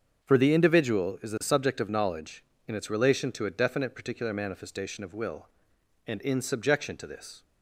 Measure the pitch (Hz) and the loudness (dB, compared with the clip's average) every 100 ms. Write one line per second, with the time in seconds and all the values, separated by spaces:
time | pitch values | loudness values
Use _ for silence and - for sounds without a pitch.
0 | _ _ _ 135 139 160 170 170 127 104 | _ _ _ 6 8 6 6 6 4 0
1 | 90 - 110 107 - 147 135 - 104 107 | 0 -4 -8 -6 0 2 2 -2 -2 0
2 | 101 80 76 - _ _ - 107 - 107 | 0 -2 -12 -18 _ _ -8 -8 -4 2
3 | 131 131 135 - 101 92 120 151 127 - | 4 4 -2 -4 -6 0 -2 0 -6 -6
4 | - 117 117 101 101 90 - - 95 - | -10 -6 -4 -4 -6 -8 -10 -8 -8 -8
5 | 98 101 107 76 - _ _ _ _ _ | -10 -6 -6 -8 -16 _ _ _ _ _
6 | - 104 135 131 - 123 117 147 - 82 | -8 -6 -2 -2 -2 -2 0 0 -2 -10
7 | 78 73 - - _ _ | -12 -14 -16 -20 _ _